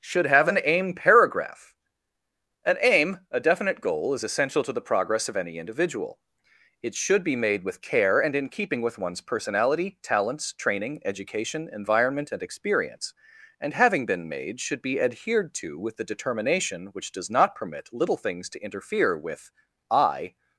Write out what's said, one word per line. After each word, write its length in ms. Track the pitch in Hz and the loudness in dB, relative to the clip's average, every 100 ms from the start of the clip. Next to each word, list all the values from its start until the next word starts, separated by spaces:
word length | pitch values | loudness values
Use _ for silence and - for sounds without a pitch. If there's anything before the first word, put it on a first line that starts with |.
Should 220 | - 180 | 0 0
Have 220 | 147 139 151 | 6 6 6
an 120 | 151 | 2
Aim 320 | 143 170 185 | 2 0 0
paragraph 800 | 175 175 233 175 90 76 - - _ _ _ _ _ _ _ _ _ | 0 8 8 8 2 -6 -10 -20 _ _ _ _ _ _ _ _ _
An 100 | 175 185 | -2 2
aim, 380 | 247 185 156 95 _ | 4 4 2 -2 _
a 100 | 127 | 2
definite 420 | 156 180 196 - | 2 2 0 -2
goal 340 | 98 78 101 | -2 0 0
is 100 | 131 | -2
essential 400 | 107 - 135 151 | -2 -2 0 0
to 80 | 135 | -2
the 100 | 117 | -6
progress 460 | - 104 92 110 - | 0 0 2 -2 -2
of 80 | 101 | -4
any 220 | 87 82 | -6 -8
individual. 640 | 82 120 175 110 80 - _ _ _ _ _ _ | -8 -2 -2 -2 -6 -10 _ _ _ _ _ _
It 140 | 120 - | -8 -6
should 260 | - 196 | 0 0
be 140 | 175 123 | 2 0
made 300 | 110 104 95 | 0 0 -2
with 160 | - | -8
care 400 | - 120 98 117 | 0 2 4 4
and 120 | 156 | 2
in 140 | 139 135 | -2 -6
keeping 320 | - 202 127 | -8 -4 -2
with 180 | 117 110 | -2 -2
one's 220 | 90 90 | -6 -8
personality, 800 | - - - 101 120 156 190 _ | -6 -6 -2 2 2 2 -2 _
talents, 520 | - 107 104 135 - | 0 0 2 -4 -8
training, 480 | - 120 101 104 98 | -4 -2 -2 -4 -4
education, 680 | - 98 98 107 113 156 160 | -6 -6 -8 -6 -6 -6 -8
environment 600 | 104 101 110 123 139 147 | -8 2 4 4 0 -6
and 100 | 127 | -8
experience, 720 | 90 - 202 175 73 60 - _ - - - _ | -8 -8 -2 0 -2 -8 -14 _ -20 -20 -20 _
and 140 | 147 | -8
having 320 | 170 240 180 113 | 2 4 4 0
been 240 | 90 80 | -2 -4
made 320 | 71 71 123 | -8 -8 -8
should 200 | - 135 | -6 -6
be 200 | 131 135 | -4 0
adhered 520 | 131 - - 226 170 - | 0 0 -2 -2 -2 -8
to 220 | 85 73 | -10 -6
with 200 | 107 - | -8 -6
the 80 | 107 | -8
determination 840 | 104 131 113 110 185 - 90 98 | -6 -4 -2 0 0 -2 -8 -10
which 240 | 95 - | -12 -10
does 180 | 123 110 | -10 -2
not 240 | 120 196 | 2 2
permit 400 | - 92 73 - | 0 -10 -10 -12
little 240 | 120 170 180 | -4 -2 0
things 300 | 107 87 - | -4 -6 -10
to 140 | - | -12
interfere 560 | 104 98 - 214 127 82 | -10 -10 -4 2 2 2
with 340 | 80 73 - _ _ _ _ | -6 -10 -14 _ _ _ _
i 420 | 123 113 69 90 _ _ | 4 4 0 -10 _ _